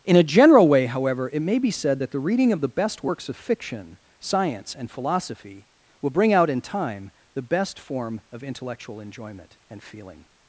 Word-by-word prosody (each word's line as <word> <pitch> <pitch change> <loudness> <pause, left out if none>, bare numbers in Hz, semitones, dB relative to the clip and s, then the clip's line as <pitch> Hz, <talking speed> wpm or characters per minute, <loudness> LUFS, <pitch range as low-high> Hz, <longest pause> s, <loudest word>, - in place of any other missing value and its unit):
In 180 - +3
a 175 - +8
general 235 - +8
way, 135 -3 +4
however, 130 0 -3
it 150 - -4
may 205 +11 -1
be 260 -1 0
said 145 -8 -2
that 135 -2 -7
the 140 - -5
reading 230 - +1
of 165 - -6
the 140 - -2
best 210 - -4
works - - -5
of - - -9
fiction, 110 - -7 0.2
science, 165 - -4
and 120 -4 -12
philosophy 115 - -7 0.3
will 140 - -3
bring 205 +9 +2
out 170 -5 +4
in 125 -3 -3
time 105 - -8 0.2
the 135 - -7
best 175 +10 -4
form 115 - -9
of 120 - -16
intellectual 125 -4 -12
enjoyment 105 -4 -17
and 105 -2 -18
feeling. 105 -4 -20
135 Hz, 195 wpm, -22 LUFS, 115-180 Hz, 0.3 s, a